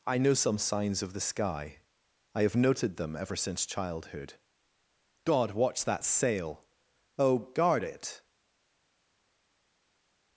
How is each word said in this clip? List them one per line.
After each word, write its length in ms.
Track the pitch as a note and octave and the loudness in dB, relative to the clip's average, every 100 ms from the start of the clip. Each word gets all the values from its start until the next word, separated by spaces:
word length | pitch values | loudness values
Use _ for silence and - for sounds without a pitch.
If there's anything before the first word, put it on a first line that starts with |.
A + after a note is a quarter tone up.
I 120 | - B2+ | 0 4
know 160 | C3+ | 4
some 240 | C3+ - G#2+ | 4 2 0
signs 460 | - G#2 G#2 F#2+ | 0 0 0 -2
of 100 | G2 | -4
the 60 | G2 | -4
sky; 640 | - - G2+ D2+ D2 - _ _ _ _ _ | -6 -2 -2 -2 -8 -14 _ _ _ _ _
I 80 | A2 | 0
have 140 | G#2 | 2
noted 420 | A#2+ C3 C3 A2 F2 | 4 4 2 -2 -4
them 180 | D#2+ | -6
ever 200 | D#2 F#2+ | -6 -6
since 320 | F#2 - F2 - | -4 -4 -4 -4
childhood. 680 | - F#2 E2 - D2+ C#2 - _ _ _ _ _ _ _ _ | -2 -4 -6 -8 -12 -12 -18 _ _ _ _ _ _ _ _
God 260 | - C#3+ A2 | 0 2 2
watch 340 | G2+ B2 - | 2 0 0
that 180 | - G2 | -2 -2
sail! 640 | - - B2+ G2+ D#2+ D2 _ _ _ _ _ - | 0 2 2 0 -2 -8 _ _ _ _ _ 0
Oh! 180 | C3+ B2+ | 2 2
guard 460 | A2 - F3 C#3 | 0 0 2 2
it! 400 | F2 C#2+ - - _ _ _ _ _ _ _ _ _ _ _ _ _ _ _ _ _ _ _ _ _ | -2 -8 -12 -14 _ _ _ _ _ _ _ _ _ _ _ _ _ _ _ _ _ _ _ _ _